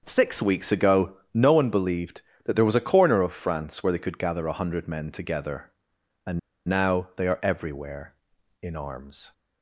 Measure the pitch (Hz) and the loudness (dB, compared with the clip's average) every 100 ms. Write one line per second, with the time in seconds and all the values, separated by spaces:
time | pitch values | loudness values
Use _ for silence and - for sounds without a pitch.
0 | - - 247 - 101 90 - 95 101 95 | 2 2 4 2 2 2 0 2 4 4
1 | 92 - _ 110 131 160 131 101 92 87 | 2 -6 _ 2 4 4 4 0 0 -2
2 | 87 - _ _ - 101 110 117 - 190 | -6 -12 _ _ -2 2 4 2 4 4
3 | 175 107 90 - 95 80 78 - 95 87 | 6 4 0 -2 -4 -4 -6 -4 -2 -2
4 | - 82 87 85 80 78 87 85 82 80 | -4 -4 -4 -4 -6 -4 -4 -4 -6 -8
5 | 76 - 85 78 73 67 - _ _ _ | -8 -10 -6 -6 -6 -10 -14 _ _ _
6 | _ _ - 85 _ _ 87 95 95 90 | _ _ -8 -8 _ _ -2 0 2 0
7 | 92 - 92 90 98 87 82 71 71 71 | -4 -4 -2 0 -2 -4 -6 -10 -12 -12
8 | 71 _ _ _ _ _ 90 80 71 65 | -14 _ _ _ _ _ -12 -10 -10 -12
9 | 69 - - _ _ _ | -12 -12 -12 _ _ _